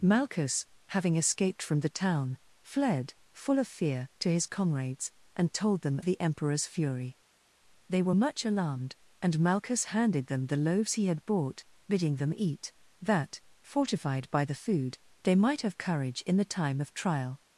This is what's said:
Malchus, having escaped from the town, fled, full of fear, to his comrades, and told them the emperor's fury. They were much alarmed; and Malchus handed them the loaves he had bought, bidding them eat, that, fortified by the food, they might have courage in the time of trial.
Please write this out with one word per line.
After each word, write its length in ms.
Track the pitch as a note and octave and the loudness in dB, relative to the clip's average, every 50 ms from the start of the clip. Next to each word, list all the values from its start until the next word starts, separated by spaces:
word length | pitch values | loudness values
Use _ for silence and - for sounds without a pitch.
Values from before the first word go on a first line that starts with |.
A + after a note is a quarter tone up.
| F#3 | 6
Malchus, 600 | F3+ G#3 A#3+ C#4+ C4 - F3 D3 C3 - - - _ - - _ | 6 4 4 2 0 -2 -2 -2 0 -2 -4 -6 _ -20 -20 _
having 280 | - - G3 F3 F3+ E3 | -4 -4 0 2 2 2
escaped 460 | E3 D#3+ - - - G3 F#3 - - | 4 2 0 2 2 0 0 0 -4
from 200 | - - D#3 D3 | -2 0 0 2
the 80 | C#3 D3+ | 2 0
town, 500 | _ - F#3+ F#3+ E3+ C#3+ C3+ C3 C3 - - - - _ _ | _ 0 0 0 2 2 0 -2 -4 -8 -12 -20 -20 _ _
fled, 500 | - - C#4 C#4 B3+ F3 C3 B2 - - _ - _ _ | -4 -2 0 2 2 0 0 -2 -6 -12 _ -20 _ _
full 260 | - - - C#4 C4+ | -8 -2 0 0 0
of 80 | B3 | 0
fear, 420 | - - - F3+ D3+ C3 B2+ B2+ - _ | -2 -4 -2 -2 0 0 -2 -6 -8 _
to 120 | _ - F3+ | _ 0 0
his 180 | E3+ E3+ - | 2 2 0
comrades, 640 | - - - G3 E3+ D3 C3+ C3 C3 C3 - - - _ - - - _ | -2 -2 -2 0 0 0 0 -2 -4 -6 -6 -8 -10 _ -16 -20 -12 _
and 180 | - F3+ D#3+ - | -2 -2 -2 0
told 300 | - G3 G#3+ G3+ E3+ - | -2 0 0 0 0 0
them 180 | D3 C#3 C#3+ D#3 | -2 -2 0 0
the 140 | F3+ F3+ - | -2 -2 0
emperor's 440 | F3 E3 D3+ - D#3 D3 D3 D3 - | 0 -2 -2 0 -2 -2 0 -2 -4
fury. 520 | - - - D#3+ C#3 C3 B2+ B2+ B2+ - _ _ _ _ _ _ _ _ _ _ - - - _ - | -4 -2 -2 -2 0 -2 -4 -6 -8 -10 _ _ _ _ _ _ _ _ _ _ -20 -20 -20 _ -2
They 120 | F3+ F#3 | 0 0
were 140 | F3+ F#3 | 2 4
much 320 | F3+ F#3+ A#3+ D4+ D#4 - - | 4 4 2 2 0 -2 -2
alarmed; 520 | A3+ G#3 G3+ F3+ D3+ C3+ B2+ B2+ B2+ - _ - - _ _ | -2 0 0 0 -2 -2 -4 -6 -8 -10 _ -20 -20 _ _
and 160 | - F3+ D#3+ D#3 | 0 0 2 4
Malchus 460 | E3 F3 F#3 G3+ - - B3 A3+ - | 4 4 4 2 0 -2 -2 -2 -2
handed 420 | - F#3+ A3 A#3 A3+ E3+ C#3+ C3 | -2 0 2 2 2 2 0 -2
them 180 | - C#3 C3 C3 | -2 -2 -2 -2
the 160 | B2+ D3 C#3+ | 0 0 0
loaves 320 | D3 D#3+ F3 G3+ A3 - | 2 2 2 0 0 0
he 140 | - A3+ G3+ | 0 0 0
had 180 | F#3 E3+ D3+ _ | 0 0 -2 _
bought, 400 | - G#3+ F#3 C#3+ C3 - - - - - _ _ - | -2 0 0 0 -2 -4 -10 -18 -20 -20 _ _ -2
bidding 280 | G3+ F#3 F3 D#3 C#3+ | 0 2 2 2 0
them 180 | C3 C#3+ D3 D#3+ | 0 0 -2 0
eat, 340 | - A3 E3+ C#3 - - - _ _ - - _ _ | 0 0 -2 -2 -4 -8 -16 _ _ -20 -20 _ _
that, 400 | F3+ A3 G#3 E3 C3+ - - - _ - - _ | 0 0 0 0 0 -4 -10 -18 _ -20 -20 _
fortified 680 | _ - - C#4+ C#4 - A3 E3 - D3 C3+ C3+ C3 - | _ -4 -2 -2 0 0 -2 -2 -2 -2 -2 -2 -4 -2
by 160 | - D3 C#3+ | 0 0 0
the 80 | C#3+ | 0
food, 460 | C#3+ - - - G#3 D3+ C3 B2+ - - - - - _ | -4 -6 -2 0 0 0 0 -2 -6 -10 -20 -20 -20 _
they 120 | - F#3+ F#3 | 2 4 6
might 280 | F#3 G#3 B3+ D4+ D4 | 6 4 4 2 0
have 160 | - G#3 - - | -4 -4 -4 -4
courage 420 | - F#3 E3+ D3 C3+ B2+ B2 - - | -4 -2 -2 0 -2 -4 -6 -6 -2
in 100 | - F3+ | 0 2
the 80 | G3 G3+ | 2 0
time 360 | - - F#3+ D#3+ C#3 C3+ C3+ | 0 -2 -2 0 0 0 -2
of 120 | D3 - | -4 -6
trial. 480 | _ - - G3 D#3+ C#3 B2+ B2+ C3+ - _ _ _ | _ -4 -2 0 0 0 -2 -4 -8 -12 _ _ _